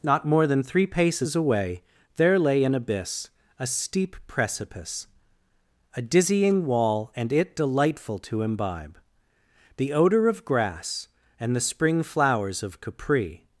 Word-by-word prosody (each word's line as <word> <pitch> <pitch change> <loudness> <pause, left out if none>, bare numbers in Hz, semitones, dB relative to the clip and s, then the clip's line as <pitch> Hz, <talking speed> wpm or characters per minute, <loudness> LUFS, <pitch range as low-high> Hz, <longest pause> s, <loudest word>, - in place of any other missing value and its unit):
Not 145 +1 +2
more 155 +1 +4
than 135 -1 +2
three 185 +9 +2
paces 170 -3 0
away 100 - 0 0.3
there 175 +4 +5
lay 140 -4 +3
an 135 0 +2
abyss, 110 -7 -4 0.3
a 130 - -4
steep 190 +10 -2
precipice, - - -5 0.9
a 125 - -5
dizzying 190 +7 +3
wall, 115 -3 0
and 120 0 -4
it 160 +5 +1
delightful 145 -6 0
to 110 +3 -5
imbibe 95 -8 -5 0.8
the 135 +2 -2
odor 190 +9 +5
of 220 -2 -1
grass 105 - -2 0.3
and 120 +2 -2
the 120 - -1
Spring 160 +7 +1
flowers 130 - 0
of 95 -8 -10
Capri. 95 - -3
135 Hz, 135 wpm, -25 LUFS, 110-160 Hz, 0.9 s, there